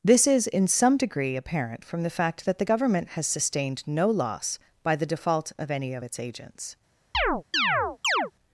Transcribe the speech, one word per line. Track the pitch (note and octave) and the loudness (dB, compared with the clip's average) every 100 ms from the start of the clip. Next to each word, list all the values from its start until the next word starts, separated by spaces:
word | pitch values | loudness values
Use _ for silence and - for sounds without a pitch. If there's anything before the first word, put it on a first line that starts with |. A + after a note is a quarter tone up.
This | F3+ B3 | 6 6
is | C#4 C4+ - | 6 4 2
in | F#3+ F#3+ | 2 2
some | - B3 C#4 | 4 4 4
degree | A#3+ C#3+ C3+ | 0 -2 -2
apparent | C3 - E3 A#2 A2+ | -4 -4 -4 -4 -8
from | - E3+ | -8 -4
the | E3 | -4
fact | - E3 - | 0 -2 0
that | - F#3 | -2 0
the | |
Government | G3+ A3+ C4 F3+ E3+ | 2 2 4 2 0
has | - D3+ | -6 -4
sustained | D#3 - D3 C#3 C3 | -2 -2 -2 -4 -4
no | - D3+ G3+ | -2 0 2
loss | G#3 B2 G2 - - _ _ | 2 0 -4 -8 -8 _ _
by | E3 | -2
the | D#3 | 0
default | D#3 D#3+ F3 D#3+ D#3 - | 0 -2 0 0 -2 -10
of | D3 | -6
any | C#3+ C3 | -4 -4
of | B2+ | -8
its | B2 - | -8 -8
agents. | B2 - - - - - _ _ _ - C5 B3 - - C6 F5 G4 B3+ - - C5 _ _ | -8 -10 -18 -14 -16 -16 _ _ _ -2 -2 -2 -4 -2 0 0 -2 -4 -2 -2 -2 _ _